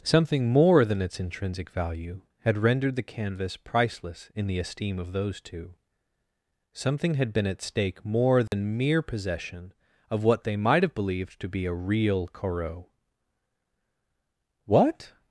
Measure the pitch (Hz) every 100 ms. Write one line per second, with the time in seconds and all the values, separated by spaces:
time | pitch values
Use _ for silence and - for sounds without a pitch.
0 | - 160 165 143 120 131 175 165 110 101
1 | 92 - 90 - 95 90 87 - 85 82
2 | 82 90 _ _ 117 104 113 131 135 127
3 | - - 101 95 95 - - 117 120 -
4 | 85 85 - 107 98 92 87 - 104 92
5 | 87 95 101 95 - 85 85 90 _ _
6 | _ _ _ _ _ _ _ - 131 143
7 | 175 143 123 107 98 92 - - 98 -
8 | 104 113 127 127 110 101 104 113 135 160
9 | 151 113 95 85 - 90 87 _ _ _
10 | _ 110 110 113 - 104 107 156 180 -
11 | 98 92 90 - 95 95 90 87 92 110
12 | 107 98 87 - 98 87 82 85 - _
13 | _ _ _ _ _ _ _ _ _ _
14 | _ _ _ _ _ _ - 110 269 -
15 | - _ _